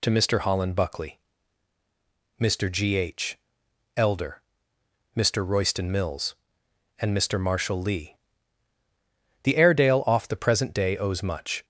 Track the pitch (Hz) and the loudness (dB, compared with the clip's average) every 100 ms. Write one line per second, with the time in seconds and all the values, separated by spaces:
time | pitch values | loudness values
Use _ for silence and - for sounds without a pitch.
0 | - 110 - 107 98 95 92 92 87 - | 2 2 2 0 2 0 0 0 -2 -2
1 | 78 - _ _ _ _ _ _ _ _ | -10 -12 _ _ _ _ _ _ _ _
2 | _ _ _ _ 113 - 98 90 101 98 | _ _ _ _ -2 0 -2 0 0 0
3 | 87 - - - _ _ _ _ _ - | -2 -6 -10 -10 _ _ _ _ _ 0
4 | 110 95 76 - _ _ _ _ _ _ | 0 0 -6 -12 _ _ _ _ _ _
5 | _ - 107 107 92 101 - - 90 98 | _ -2 0 0 0 0 0 -2 -2 -2
6 | 87 69 - - _ _ _ _ _ _ | -4 -6 -10 -10 _ _ _ _ _ _
7 | 107 101 - 101 92 92 - 95 92 95 | -2 0 0 0 0 -2 -2 -2 -2 -4
8 | 76 _ _ _ _ _ _ _ _ _ | -6 _ _ _ _ _ _ _ _ _
9 | _ _ _ _ 135 143 170 147 135 131 | _ _ _ _ -2 4 4 6 4 4
10 | - 113 - 107 - 113 131 - 92 98 | 2 0 0 -2 0 2 0 0 -2 0
11 | 98 92 95 78 - - | -2 -2 -4 -6 -8 -8